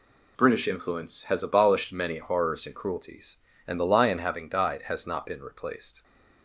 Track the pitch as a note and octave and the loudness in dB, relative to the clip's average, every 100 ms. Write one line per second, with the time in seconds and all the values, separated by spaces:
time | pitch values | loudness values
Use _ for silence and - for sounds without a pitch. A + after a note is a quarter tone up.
0 | _ _ _ - B2+ A2 - F#2 - E2+ | _ _ _ 4 4 6 0 -2 -4 -6
1 | D#2+ - - F#2+ F2+ G2 G#2 F#2+ - F2+ | -4 -6 0 0 4 6 6 6 0 -2
2 | F2 D#2+ - F2+ E2 D2+ - - G2+ F2 | -4 -4 -2 0 0 -2 -6 -6 -6 -6
3 | - - - - _ _ - F2 F2 G#2+ | -8 -10 -12 -12 _ _ -8 -2 4 4
4 | A#2+ F2 F2 E2+ D#2+ F#2+ F2+ C#2+ - E2 | 4 2 -4 -6 -4 0 0 -2 -6 -6
5 | - E2 - D#2 C2+ - D#2+ - - - | -4 -6 -6 -12 -12 -12 -10 -10 -12 -14
6 | _ _ _ _ | _ _ _ _